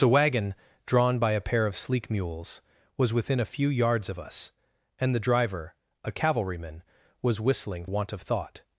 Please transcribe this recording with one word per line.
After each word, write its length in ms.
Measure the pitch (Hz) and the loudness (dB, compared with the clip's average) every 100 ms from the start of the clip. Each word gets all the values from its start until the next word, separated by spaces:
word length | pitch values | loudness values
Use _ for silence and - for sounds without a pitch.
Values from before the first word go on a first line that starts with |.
The 60 | 127 | 6
wagon, 480 | 135 151 120 101 - _ _ - | 4 4 0 -2 -6 _ _ 2
drawn 320 | 123 123 123 | 4 4 2
by 140 | 113 | 2
a 60 | 107 | 0
pair 280 | - 117 110 | 0 0 0
of 100 | 95 | 0
sleek 320 | - 127 - | -2 -2 0
mules, 520 | 107 87 82 85 - _ _ _ - | -2 -2 -6 -8 -10 _ _ _ -2
was 160 | 123 | 2
within 260 | 117 - 131 | 2 0 -2
a 60 | |
few 240 | 110 - 143 | -2 0 0
yards 400 | 127 117 117 101 | 2 2 2 -2
of 80 | 87 | -8
us, 340 | 76 - - _ _ _ _ _ | -4 -4 -4 _ _ _ _ _
and 140 | 131 | 0
the 60 | 120 | 0
driver, 560 | 123 123 117 92 80 _ _ _ | 2 2 2 -2 -10 _ _ _
a 80 | - | -10
cavalryman, 680 | - 156 131 95 87 82 80 _ _ _ _ | -2 0 0 -2 -4 -8 -12 _ _ _ _
was 180 | 123 104 | -2 0
whistling 460 | 113 127 - 90 | 0 0 -2 -4
want 260 | 87 101 101 | -4 -4 -4
of 120 | 95 | -8
thought. 400 | - 110 78 - _ | -4 -4 -4 -16 _